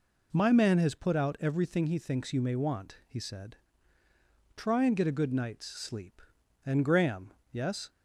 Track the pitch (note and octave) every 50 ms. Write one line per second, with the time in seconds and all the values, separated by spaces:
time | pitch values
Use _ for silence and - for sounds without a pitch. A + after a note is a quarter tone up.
0 | _ _ _ _ _ _ - E3 G3+ A#3 B3 A#3 A3 G3 F#3 F3 E3+ D3+ - _
1 | - F#3 E3 D#3 C#3 C#3 D3 - D#3+ D3+ D3 F3 F3 - - F3+ E3 D#3 F3 E3
2 | - - C3+ B2+ B2 - - C3 B2 B2+ B2 B2 C#3 D3+ C3+ G2 G2 F#2 - -
3 | _ _ - A#2 - - G#2 G2 G2 A2 - _ _ _ _ _ _ _ _ _
4 | _ _ _ _ _ _ _ _ _ _ _ - - A3 A3+ B3 C4 C4 A3 F3+
5 | F3+ D#3+ C#3 D3 D#3 C3+ B2+ C3 A#2+ A#2 G#2+ _ - - - - - - B2 G#2+
6 | F#2 G2 _ - - _ _ _ _ _ _ _ _ C#3 C3+ C#3+ C#3 C#3 E3 F3+
7 | F3+ C#3 G#2 F#2 F#2 - - _ _ _ - A#2+ B2+ F3 G3+ - - - _ _